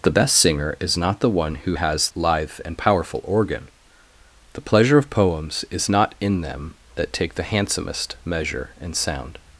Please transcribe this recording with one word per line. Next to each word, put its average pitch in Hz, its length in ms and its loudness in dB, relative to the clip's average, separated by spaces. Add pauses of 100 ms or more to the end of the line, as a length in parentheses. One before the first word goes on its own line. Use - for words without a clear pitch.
The - 80 4
best - 240 4
singer 73 440 2
is - 180 -2
not 87 220 0
the 127 100 2
one 80 260 0
who 87 200 -4
has 78 400 0
lithe 80 500 -2
and 82 140 -8
powerful 95 460 0
organ. 98 460 0 (840)
The - 80 -12
pleasure 120 380 6
of 139 100 0
poems 80 600 0
is - 180 -4
not 101 320 4
in 101 200 0
them 76 340 -10 (200)
that 82 160 -4
take - 240 -4
the 82 80 -4
handsomest - 800 -4
measure 80 560 -6
and 82 160 -10
sound. 67 440 -6 (200)